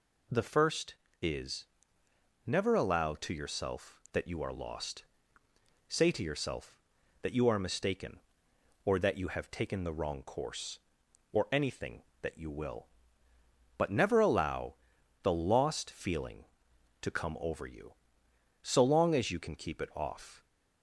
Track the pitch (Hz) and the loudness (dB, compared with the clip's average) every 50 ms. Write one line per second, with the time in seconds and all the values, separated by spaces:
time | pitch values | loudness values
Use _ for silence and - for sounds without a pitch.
0 | _ _ _ _ _ _ 123 117 107 - - 151 156 160 - - - - - _ | _ _ _ _ _ _ -2 -2 -2 2 2 2 2 2 0 -4 -10 -10 -16 _
1 | _ _ _ _ - 82 76 67 64 67 - - - _ _ _ _ _ _ _ | _ _ _ _ -2 -2 -2 -4 -6 -8 -10 -10 -12 _ _ _ _ _ _ _
2 | _ _ _ _ _ _ _ _ _ 110 127 180 202 240 233 196 131 95 87 82 | _ _ _ _ _ _ _ _ _ 0 0 2 2 4 2 4 4 4 2 2
3 | 80 78 78 - - - 90 73 71 69 - - - 64 64 - - - - _ | 2 0 -2 -4 -6 -6 -6 -6 -6 -6 -6 -6 -4 -4 -6 -6 -10 -18 -20 _
4 | _ - - 85 - - 87 80 69 65 64 65 62 58 58 - - - - - | _ -2 -2 -2 -2 -2 -4 -4 -4 -4 -6 -8 -8 -8 -8 -8 -8 -10 -10 -12
5 | - _ _ _ _ _ _ _ _ _ _ _ _ _ _ _ _ _ - - | -16 _ _ _ _ _ _ _ _ _ _ _ _ _ _ _ _ _ 2 4
6 | 165 175 165 - 98 78 71 - - - 64 62 - - - _ _ _ _ _ | 4 4 4 0 -4 -4 -4 -4 -4 -6 -6 -6 -10 -14 -20 _ _ _ _ _
7 | _ _ _ _ - 92 - 123 123 120 110 101 92 87 - - - 101 95 - | _ _ _ _ -6 -2 2 4 4 4 4 2 0 -2 -4 -2 -2 -2 -2 -2
8 | - - - - _ _ _ _ _ _ _ _ _ _ _ _ _ 101 95 92 | -8 -12 -12 -16 _ _ _ _ _ _ _ _ _ _ _ _ _ 2 4 4
9 | 95 98 - 98 90 82 - 87 82 - - - 117 - 104 95 87 85 78 78 | 4 2 2 2 -4 -2 -4 -4 -6 -6 -4 -4 -4 -2 -2 -4 -2 -4 -2 -2
10 | 78 76 73 67 67 - - - 67 58 - - - - - - _ _ _ _ | -2 -2 -2 -4 -8 -10 -8 -6 -6 -6 -8 -8 -10 -10 -12 -14 _ _ _ _
11 | _ _ _ _ _ _ - 107 101 - 135 143 147 127 - - - 62 58 58 | _ _ _ _ _ _ 0 0 2 2 2 2 2 0 -4 -6 -10 -10 -10 -14
12 | _ _ _ _ - - - - 80 78 73 73 78 69 58 57 - _ _ _ | _ _ _ _ -8 -8 -8 -6 -10 -8 -6 -6 -6 -6 -6 -8 -12 _ _ _
13 | _ _ _ _ _ _ _ _ _ _ _ _ _ _ _ - 95 - 98 117 | _ _ _ _ _ _ _ _ _ _ _ _ _ _ _ -2 -2 0 2 2
14 | 185 208 240 220 220 190 123 92 78 73 65 64 62 62 - _ _ _ _ _ | 2 4 4 4 6 6 4 4 2 0 -2 -4 -6 -8 -10 _ _ _ _ _
15 | _ _ _ _ - 98 85 85 82 90 110 127 139 156 151 - - - - - | _ _ _ _ 2 2 2 2 2 4 4 4 4 2 -2 -4 -8 -10 -14 -8
16 | - 98 85 73 65 60 52 50 - _ _ _ _ _ _ _ _ _ _ _ | -4 -2 -2 -2 -4 -6 -10 -14 -20 _ _ _ _ _ _ _ _ _ _ _
17 | - - - - - 82 78 - - 82 78 - 71 64 62 53 50 - - _ | -8 -4 -4 -2 -4 -4 -4 -2 -4 -4 -4 -4 -8 -12 -12 -16 -18 -20 -20 _
18 | _ _ _ _ _ _ _ _ _ _ _ _ - - - 143 123 127 151 160 | _ _ _ _ _ _ _ _ _ _ _ _ -6 2 6 6 6 8 8 6
19 | 170 170 160 131 107 - 92 80 - 85 76 - - 82 76 - 76 - - 78 | 6 6 4 2 2 0 -4 -4 -6 -8 -10 -8 -8 -8 -6 -6 -8 -8 -4 -4
20 | 76 64 - - - - - - _ _ _ _ _ _ _ _ | -4 -4 -4 -10 -16 -20 -20 -20 _ _ _ _ _ _ _ _